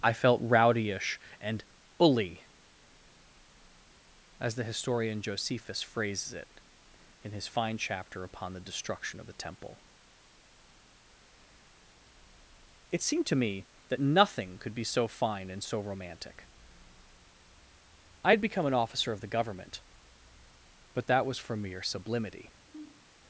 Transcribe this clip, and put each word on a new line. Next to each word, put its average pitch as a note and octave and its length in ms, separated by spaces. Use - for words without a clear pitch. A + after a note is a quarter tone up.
I A2+ 100
felt B2 280
rowdyish A2+ 760
and G#2+ 240
"bully," A#2 440
(as A#2 160
the B2 80
historian A2+ 580
Josephus - 640
phrases G2+ 500
it, - 260
in G#2 100
his G2+ 140
fine A2+ 300
chapter F#2 460
upon F#2 300
the F#2 140
destruction - 520
of - 100
the - 60
Temple). - 480
It E3+ 100
seemed D#4+ 240
to E3 80
me G#2 320
that B2+ 120
nothing C#3 600
could - 160
be A#2 100
so A#2+ 240
fine G2+ 400
and F#2+ 140
so A2 180
romantic. F#2+ 640
I F#3 100
had G#3+ 100
become G3 260
an C3+ 80
officer A#2+ 380
of G2+ 80
the G#2 80
government, G2+ 520
but B2+ 140
that B2+ 180
was B2+ 140
for - 180
mere F#2+ 260
sublimity. G#2 680